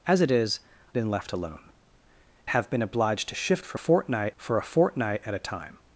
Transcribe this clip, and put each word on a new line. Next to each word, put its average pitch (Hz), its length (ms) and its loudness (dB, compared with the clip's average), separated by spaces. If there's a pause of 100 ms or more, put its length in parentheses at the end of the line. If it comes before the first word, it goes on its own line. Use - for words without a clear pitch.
As 180 120 4
it 151 120 4
is, 113 280 2 (320)
Been 113 180 0
left 101 240 -2
alone 85 380 -8 (800)
have 120 200 0
been 120 120 0
obliged 110 480 0
to - 40 -12
shift - 300 0
for - 140 -10
fortnight 117 600 2
for - 220 -2
a 95 60 0
fortnight 120 640 2
at 104 80 -4
a 98 60 -4
time. - 400 -10 (160)